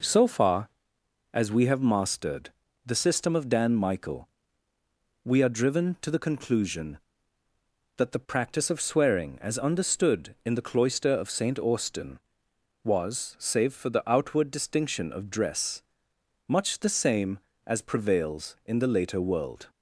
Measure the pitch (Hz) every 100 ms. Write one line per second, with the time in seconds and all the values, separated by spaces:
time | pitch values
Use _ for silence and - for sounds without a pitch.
0 | - 208 240 - 101 90 110 _ _ _
1 | _ _ _ - 107 110 123 135 127 104
2 | 92 - 82 69 - _ _ _ 120 117
3 | 175 165 175 165 131 117 117 117 95 95
4 | - 65 - _ _ _ _ _ _ _
5 | _ _ 120 131 127 113 131 156 180 175
6 | - 147 160 147 - 113 95 85 78 76
7 | _ _ _ _ _ _ _ _ _ -
8 | 123 120 - 131 120 - - 165 - 156
9 | 139 95 73 67 104 113 139 175 185 -
10 | 175 101 71 - - 117 - 123 127 -
11 | 139 131 90 - 117 135 113 117 - -
12 | 69 67 _ _ _ _ _ _ 113 98
13 | 90 123 - - - 117 123 - 127 113
14 | - 123 - 156 147 143 - 160 151 -
15 | 82 80 101 104 92 - - - _ _
16 | _ _ _ _ - 165 196 - 208 -
17 | 143 107 98 98 _ _ - 113 - 120
18 | 104 90 78 76 - - - 120 127 101
19 | 90 98 90 87 69 57 - _